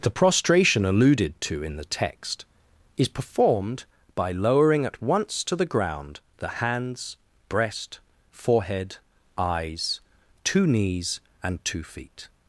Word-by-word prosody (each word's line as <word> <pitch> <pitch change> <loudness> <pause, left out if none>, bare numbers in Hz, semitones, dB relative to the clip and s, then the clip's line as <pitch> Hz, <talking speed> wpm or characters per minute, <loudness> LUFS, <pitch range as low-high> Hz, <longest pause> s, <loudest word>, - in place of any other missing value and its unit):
The - - +1
prostration 180 - +5
alluded 120 +10 +4
to 75 - -3
in 75 -1 -7
the 75 0 -11
text - - -4 0.5
is - - +3
performed 110 +6 0 0.3
by 90 0 -2
lowering 140 +11 +4
at 125 - -6
once 195 - 0
to 180 - -2
the 185 -1 0
ground 75 - -4 0.2
the - - -5
hands, 125 +1 -4 0.3
breast, 115 -3 -3 0.3
forehead, 100 -5 -1 0.4
eyes, 85 -2 -2 0.4
two 195 0 +3
knees, 95 - 0 0.2
and 90 -1 -5
two - - -3
feet. - - -16
110 Hz, 125 wpm, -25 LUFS, 90-135 Hz, 0.5 s, prostration